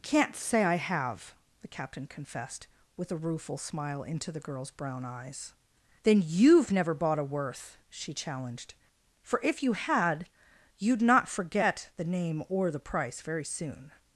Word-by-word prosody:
"Can't 295 -1 +3
say 225 -3 +2
I 170 -3 +4
have," 175 - -3 0.3
the - - -14
captain 130 - -10
confessed, 145 -2 -10 0.3
with 180 0 -7
a 180 - -3
rueful 160 0 -5
smile 145 -4 -6
into 160 +6 -6
the 155 - -8
girl's 135 -2 -9
brown 130 -3 -8
eyes. 125 +2 -10 0.5
"Then 215 -4 +7
you've 240 - +8
never 180 -4 +2
bought 155 -1 +1
a - - 0
Worth?" 140 -2 -6
she - - -9
challenged. 130 -2 -8 0.5
"For - - -1
if 320 0 +1
you 255 -4 +2
had 180 - +1 0.5
you'd 230 +4 +2
not 240 +1 +7
forget 200 0 0
the 175 - -4
name 170 -3 -3
or 190 -2 +1
the 150 - -6
price 120 - -4
very 160 -1 -5
soon." 140 -3 -7
165 Hz, 160 wpm, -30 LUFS, 145-200 Hz, 0.5 s, you've